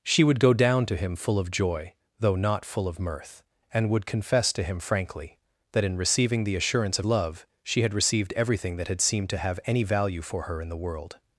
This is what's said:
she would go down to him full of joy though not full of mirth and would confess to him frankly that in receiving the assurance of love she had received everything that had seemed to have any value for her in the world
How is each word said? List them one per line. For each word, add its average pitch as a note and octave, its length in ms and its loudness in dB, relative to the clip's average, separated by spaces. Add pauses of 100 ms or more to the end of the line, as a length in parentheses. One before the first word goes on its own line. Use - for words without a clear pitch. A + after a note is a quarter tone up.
she - 200 4
would D3 160 4
go B2+ 140 8
down B2 340 4
to G2+ 80 0
him F2+ 200 -2
full G#2 240 0
of F2 120 -4
joy E2+ 420 -2 (260)
though G#2 160 2
not G2+ 300 0
full G2 220 -4
of E2+ 120 -6
mirth E2+ 440 -8 (300)
and A2 160 0
would G#2+ 160 0
confess A#2 480 0
to G2+ 100 -2
him F2+ 160 -4
frankly F2+ 580 -4 (340)
that G#2+ 120 2
in F#2 140 -2
receiving A2+ 460 2
the G2+ 120 0
assurance G2+ 440 0
of F#2 60 -4
love F#2 420 -2 (160)
she - 200 0
had G#2+ 120 0
received G#2 400 0
everything G#2+ 420 0
that F2 120 -4
had F#2 120 -2
seemed G2 300 0
to G2 80 -2
have F2+ 280 -2
any A#2+ 160 2
value G2+ 380 0
for E2 220 -6
her E2 180 -6
in E2 80 -6
the E2 80 -6
world E2 400 -8 (220)